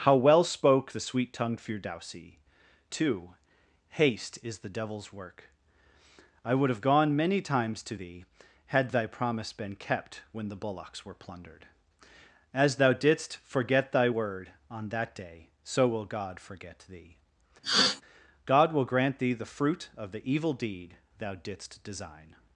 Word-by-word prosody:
How 140 0 +7
well 150 +6 +8
spoke 135 -6 +3
the 110 - -6
sweet 125 +2 -2
tongued 115 -2 -4
Firdausi, 85 -5 -10 0.5
two" 90 0 -2 0.5
Haste - - +1
is 115 -3 -9
the 95 0 -14
devil's 105 -3 -8
work!" 95 -3 -17 0.9
I 120 +2 +2
would 135 0 +3
have 115 -5 -5
gone 145 +3 +5
many 175 +7 +2
times 120 - -2
to 115 - -8
thee 90 -3 -13 0.4
had 135 -1 +2
thy 120 -3 +1
promise 115 -2 -4
been 100 -3 -10
kept - - -5
when 110 -1 -8
the 105 - -9
bullocks 95 -4 -10
were - - -17
plundered. 80 -3 -18 0.9
As 135 0 +3
thou 135 -2 +6
didst 155 +5 +1
forget 135 0 +1
thy 125 -2 +4
word 100 -6 -3 0.2
on 110 -3 -10
that 115 0 -4
day, 85 -5 -16 0.2
so 130 -2 +3
will 110 -2 -3
God 100 -4 -8
forget - - -18
thee. 85 -2 -20 1.3
God 150 +5 +6
will 140 -4 +1
grant 130 +2 +1
thee 125 -2 0
the 115 -1 -8
fruit 150 +5 -2
of 105 -4 -11
the 110 - -11
evil 155 +4 0
deed 90 -8 -9 0.2
thou 100 -3 -8
didst 90 -3 -13
design. 85 -5 -14
115 Hz, 155 wpm, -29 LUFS, 95-135 Hz, 1.3 s, well